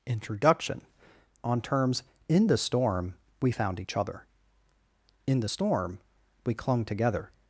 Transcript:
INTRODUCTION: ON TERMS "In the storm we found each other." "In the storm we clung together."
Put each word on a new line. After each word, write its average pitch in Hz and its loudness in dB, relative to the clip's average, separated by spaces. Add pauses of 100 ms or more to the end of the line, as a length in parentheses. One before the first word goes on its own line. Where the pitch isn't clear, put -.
INTRODUCTION: 120 0 (600)
ON 120 0
TERMS 131 0 (260)
"In 190 4
the 143 4
storm 92 0 (260)
we 127 2
found 98 -2
each - -8
other." 101 -4 (1000)
"In 131 2
the 104 -2
storm 101 -2 (460)
we 120 0
clung 120 0
together." 110 -2 (180)